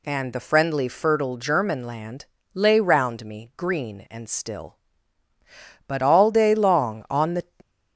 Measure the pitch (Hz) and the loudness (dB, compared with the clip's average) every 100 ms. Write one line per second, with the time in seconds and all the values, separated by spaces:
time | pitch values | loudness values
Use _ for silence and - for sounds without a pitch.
0 | - 143 131 120 - 156 165 151 127 - | -6 -6 -6 -8 2 2 2 -2 -4 -2
1 | 160 151 135 123 123 156 202 135 120 117 | -2 0 -2 -6 -2 -2 0 -6 -8 -10
2 | 110 123 - _ _ 185 208 220 185 151 | -12 -14 -18 _ _ 0 2 4 4 4
3 | 127 117 110 107 117 - 175 175 117 101 | 2 -4 -12 -14 -16 -8 -4 -4 -6 -12
4 | 92 113 113 - - 101 80 _ _ _ | -14 -14 -10 -10 -8 -10 -12 _ _ _
5 | _ _ _ _ _ - - _ - 135 | _ _ _ _ _ -20 -20 _ -10 -2
6 | 135 170 214 220 214 214 202 170 120 110 | 4 6 6 4 4 4 4 4 0 -6
7 | - 143 160 175 - _ _ _ _ | -4 -2 0 -2 -8 _ _ _ _